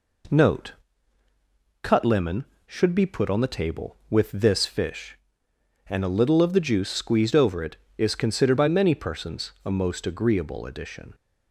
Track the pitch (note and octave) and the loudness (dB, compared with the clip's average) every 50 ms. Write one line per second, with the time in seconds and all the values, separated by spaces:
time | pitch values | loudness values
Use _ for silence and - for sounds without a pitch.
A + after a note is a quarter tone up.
0 | _ _ _ _ _ - D3 D3+ D#3 G#2 D2+ - - - - _ _ _ _ _ | _ _ _ _ _ 0 4 4 4 4 2 0 -8 -16 -20 _ _ _ _ _
1 | _ _ _ _ _ _ _ _ _ _ _ _ _ _ _ _ - - A3 - | _ _ _ _ _ _ _ _ _ _ _ _ _ _ _ _ 0 2 2 4
2 | - A#2 A2 G2 F2 E2 F2 A2 C#3+ _ _ _ _ _ - - G3 F3+ F3 F#3 | 4 2 2 2 2 0 -2 -4 -6 _ _ _ _ _ -2 0 0 2 2 0
3 | G2 F#3 - - G#2 G2 F#2+ G#2+ B2+ B2+ - - E2 E2 D#2+ - - - - _ | 0 0 0 -2 -2 0 2 0 0 -2 -2 -4 -4 -4 -4 -6 -10 -12 -14 _
4 | _ _ G#2+ A2 G#2 - - G2+ A2+ G#2+ F#2+ - - - - - F2+ D#2+ - - | _ _ 2 2 2 2 -2 2 2 4 4 2 -2 -4 -2 -4 -4 -4 -6 -12
5 | - - - _ _ _ _ _ _ _ _ _ _ _ _ _ _ - G2 F#2+ | -18 -18 -20 _ _ _ _ _ _ _ _ _ _ _ _ _ _ -6 -4 -2
6 | F#2+ F#2 F#2 G2+ A#2+ C#3 D#3+ D#3+ E3+ F3 F3+ G3 D#3+ D3 A2+ F#2+ G2 - - - | -2 0 2 2 2 4 4 4 4 4 2 0 0 2 0 0 0 -2 -6 -10
7 | - - A#2 A2 A2 A2 - D3+ C3+ G#2 F#2 E2+ D#2+ D#2 - _ _ _ _ - | -4 0 2 2 2 4 4 4 4 4 0 -4 -8 -8 -10 _ _ _ _ -2
8 | A2 G#2+ - - - A2+ - - C#3 B2+ C3 B2+ D3 D3+ E3 F#3+ G3+ F3+ C#3+ - | -2 -2 -2 -2 -4 -4 0 2 2 2 4 2 2 2 2 2 2 2 0 0
9 | - F2+ E2 - - E2 E2 D#2+ - - _ _ _ G2+ G2 F#2+ F#2 F2+ E2+ - | -4 -8 -8 -8 -10 -12 -10 -10 -12 -14 _ _ _ -4 -2 0 0 -2 -4 -4
10 | - F#2+ E2+ F#2+ G#2+ A#2+ A2 F2+ D#2 C#2 C2 A1+ A1+ B1+ - - - - - - | -8 -8 -6 -2 0 0 2 0 -2 -6 -10 -12 -12 -12 -12 -12 -12 -12 -14 -16
11 | - E2+ - _ _ _ _ _ _ _ | -18 -20 -20 _ _ _ _ _ _ _